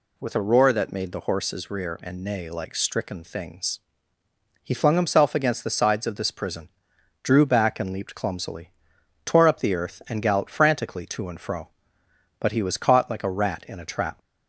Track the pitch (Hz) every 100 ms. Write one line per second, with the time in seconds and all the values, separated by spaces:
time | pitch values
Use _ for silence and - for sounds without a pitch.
0 | _ _ 123 113 101 120 135 110 80 98
1 | 92 87 - 98 - 95 - 98 90 82
2 | 87 90 95 98 82 85 80 - - 117
3 | - 92 82 98 85 98 - - _ _
4 | _ _ _ _ _ _ - 127 151 170
5 | 175 156 147 151 131 117 - - 110 107
6 | 117 104 104 - 95 82 80 _ _ _
7 | _ _ - 135 143 123 110 - 95 95
8 | 98 - 107 92 - 85 82 _ _ _
9 | _ _ - 165 165 147 113 90 87 -
10 | - 110 107 101 - - 151 151 113 90
11 | 85 - 92 85 - 87 78 _ _ _
12 | _ _ _ _ 110 110 95 - - 127
13 | - 110 98 92 104 82 - 95 80 -
14 | 85 - _ _